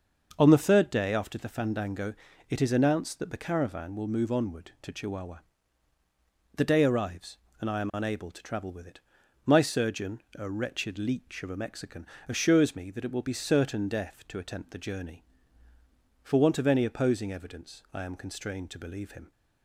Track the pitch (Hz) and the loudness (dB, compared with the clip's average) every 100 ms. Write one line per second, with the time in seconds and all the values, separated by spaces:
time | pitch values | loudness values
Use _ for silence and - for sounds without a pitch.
0 | _ _ _ - 147 151 - 202 165 117 | _ _ _ 6 8 8 8 4 4 0
1 | 98 107 101 113 120 - 110 107 101 95 | 0 0 -2 -10 -8 -6 -4 -2 -4 -4
2 | 101 104 - _ _ 127 131 123 143 156 | -6 -8 -20 _ _ -2 2 4 4 2
3 | - - 180 - - 170 123 87 85 101 | -2 -8 -8 -8 -4 -2 0 -4 -8 -6
4 | 107 113 113 123 113 82 - _ - - | -4 -2 0 0 -2 -6 -16 _ -14 -8
5 | 107 98 90 82 _ _ _ _ _ _ | -6 -6 -10 -14 _ _ _ _ _ _
6 | _ _ _ _ _ - 139 156 139 120 | _ _ _ _ _ -4 2 6 6 4
7 | 98 90 - - _ _ 110 107 104 104 | 0 -8 -18 -20 _ _ -4 -2 -2 -4
8 | 107 107 - - - 110 95 90 82 - | -4 -4 -8 -14 -8 -8 -8 -12 -18 -20
9 | _ _ _ _ - 151 - - 113 107 | _ _ _ _ 4 4 6 0 0 -2
10 | 95 110 _ - 101 101 117 - 113 95 | -8 -8 _ -12 -8 -6 -6 -6 -8 -4
11 | 107 127 _ - 92 92 113 - - 87 | -2 -4 _ -14 -10 -8 -8 -10 -14 -14
12 | - - - 117 - 165 151 - 90 117 | -16 -18 -8 0 4 6 6 0 -12 -10
13 | 82 127 127 120 - 151 127 107 101 110 | -6 -4 -4 -8 2 2 4 0 -2 -2
14 | 90 - - 98 90 98 90 92 101 95 | -4 -12 -12 -12 -8 -10 -10 -10 -8 -8
15 | 87 85 _ _ _ _ - _ _ _ | -10 -14 _ _ _ _ -20 _ _ _
16 | _ _ - 135 151 151 135 131 117 - | _ _ 0 4 4 4 2 4 2 0
17 | 127 110 101 92 87 80 - - _ 98 | 0 2 -2 -8 -10 -14 -16 -20 _ -10
18 | 92 92 98 - 104 95 87 85 87 95 | -8 -8 -10 -8 -8 -8 -10 -12 -12 -10
19 | 101 85 80 _ _ _ | -12 -14 -20 _ _ _